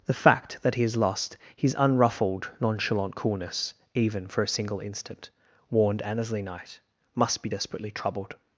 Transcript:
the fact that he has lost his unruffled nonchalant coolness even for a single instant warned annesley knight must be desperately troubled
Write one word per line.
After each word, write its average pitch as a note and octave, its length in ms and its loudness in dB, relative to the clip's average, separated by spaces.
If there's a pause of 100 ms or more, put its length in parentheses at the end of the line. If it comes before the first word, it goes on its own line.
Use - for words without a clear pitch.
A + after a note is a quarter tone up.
the D3 80 0
fact - 480 4
that B2+ 140 2
he B2 60 0
has A#2 160 0
lost G2 400 0 (180)
his C3+ 220 2
unruffled A#2 720 2 (120)
nonchalant G#2+ 560 0
coolness F#2+ 600 -4 (200)
even G#2+ 320 0
for G#2+ 160 0
a G2+ 60 0
single G#2 300 -4
instant - 520 -12 (400)
warned G#2 320 4
annesley A2 400 -4
knight F2+ 380 -12 (340)
must - 260 2
be A2+ 80 -8
desperately G#2 440 -6
troubled G2 440 -6 (240)